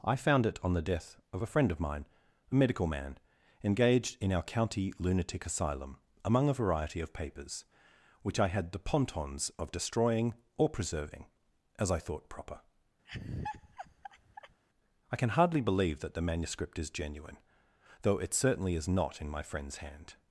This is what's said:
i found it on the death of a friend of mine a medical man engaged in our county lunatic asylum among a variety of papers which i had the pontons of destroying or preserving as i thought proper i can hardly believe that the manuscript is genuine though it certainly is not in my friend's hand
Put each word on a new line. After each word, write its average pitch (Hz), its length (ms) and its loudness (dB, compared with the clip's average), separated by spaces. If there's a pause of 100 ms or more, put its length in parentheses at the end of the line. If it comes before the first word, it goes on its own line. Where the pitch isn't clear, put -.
i 120 120 4
found 127 320 4
it 92 160 -2
on 90 100 2
the 87 80 2
death 80 360 -4 (140)
of 92 120 -4
a 117 100 -6
friend 135 200 4
of 78 80 -4
mine 73 280 -4 (440)
a 127 40 0
medical 123 320 4
man 69 320 -4 (440)
engaged 120 600 4
in 95 100 2
our 87 120 2
county 104 540 -2
lunatic 90 460 0
asylum 69 540 -4 (260)
among 127 240 4
a 139 60 2
variety 85 460 0
of 80 120 -6
papers 73 540 -10 (560)
which 101 180 -2
i 101 80 6
had 87 240 -2
the 95 60 -6
pontons 73 800 -2
of 80 140 -6
destroying 117 640 0 (220)
or 156 140 4
preserving 82 560 -6 (500)
as 95 140 0
i 87 80 2
thought - 300 -8
proper - 320 -12 (2500)
i 120 60 -2
can 120 140 2
hardly 165 300 4
believe 95 380 2
that - 160 -8
the 82 60 -2
manuscript 82 580 -2
is 76 100 -4
genuine 76 480 -10 (640)
though 101 160 4
it - 160 -2
certainly 95 400 2
is 80 140 0
not 90 340 0
in 76 80 -6
my 73 140 -4
friend's 71 340 -8
hand 71 380 -16 (160)